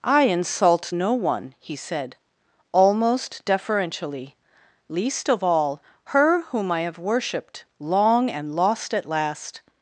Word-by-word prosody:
"I 285 +3 +5
insult 175 -4 +2
no 185 +6 0
one," 175 - -2
he 155 - -10
said, 140 -3 -7 0.6
almost 220 +7 +3
deferentially. 180 - -2 0.5
"Least 210 - -3
of 230 -8 +2
all 150 -5 +1 0.3
her 320 +5 +5
whom 230 - -4
I 165 -1 0
have 170 0 -6
worshipped 225 +7 -4
long 215 +10 +3
and 150 -3 -7
lost 200 +7 0
at 200 -6 -2
last. 155 -1 -4
185 Hz, 130 wpm, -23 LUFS, 160-230 Hz, 0.6 s, I